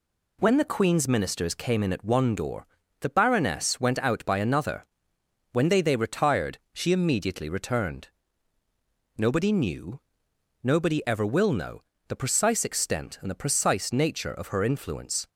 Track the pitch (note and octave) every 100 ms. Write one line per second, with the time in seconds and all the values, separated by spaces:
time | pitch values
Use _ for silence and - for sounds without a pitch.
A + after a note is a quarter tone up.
0 | _ _ _ _ G3+ C4+ D4 - F#3 E3+
1 | C3 A#2+ F#2 - E2+ - - A2+ G2+ F2+
2 | G2+ B2 B2+ G2+ D2 A1 - _ _ _
3 | - - A3+ A#3+ B2 D2 - - B2 B2+
4 | C3 G#2+ - G2 G#2+ C#3+ A#2 - _ _
5 | _ _ _ _ _ B2 D#3 G3 D#3+ B2+
6 | A2 - D3 A#2+ C#2+ - _ - E3+ F#3
7 | F3 A#2 F#2 - D2+ F#2+ - B2 F#2+ C2+
8 | - _ _ _ _ _ _ _ _ _
9 | _ - A2 D#3 G3+ G#3 G#2+ C2+ D2+ C3
10 | _ _ _ _ _ _ A#2+ D#3+ E3 D#3
11 | B2+ G#2+ G#2 C#3+ G#3+ A2+ B1+ A1 _ _
12 | _ G#2 C3 - A3 A3+ - - - E2+
13 | C2+ - G2 F2+ - - F#3 G#2+ - B2
14 | D#3 - - - F2 G2 A2 C#3 - C2+
15 | B1 - -